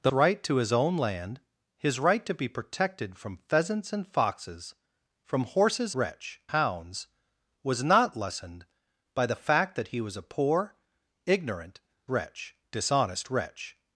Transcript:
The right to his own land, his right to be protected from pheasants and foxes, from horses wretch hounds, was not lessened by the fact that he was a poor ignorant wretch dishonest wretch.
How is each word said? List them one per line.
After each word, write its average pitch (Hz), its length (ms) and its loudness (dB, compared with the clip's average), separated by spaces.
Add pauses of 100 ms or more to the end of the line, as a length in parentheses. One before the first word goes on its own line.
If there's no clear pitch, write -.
The 147 80 4
right 156 340 4
to 139 120 2
his 117 140 2
own 147 260 4
land, 104 440 -4 (360)
his 131 220 0
right 160 260 4
to 185 100 -4
be 139 120 -4
protected 117 720 -4
from 95 320 -12
pheasants 185 440 0
and 202 140 -6
foxes, 95 680 -2 (480)
from 131 200 0
horses 208 520 2
wretch - 520 -6
hounds, 92 640 -2 (540)
was 127 220 -2
not 196 340 6
lessened 87 480 -8 (480)
by 127 120 2
the 113 100 -2
fact 170 400 0
that 110 140 -4
he 120 120 -4
was 104 160 -6
a 92 40 -10
poor 156 540 0 (500)
ignorant 110 540 -2 (280)
wretch - 480 -4 (160)
dishonest 110 580 0
wretch. - 480 -6 (180)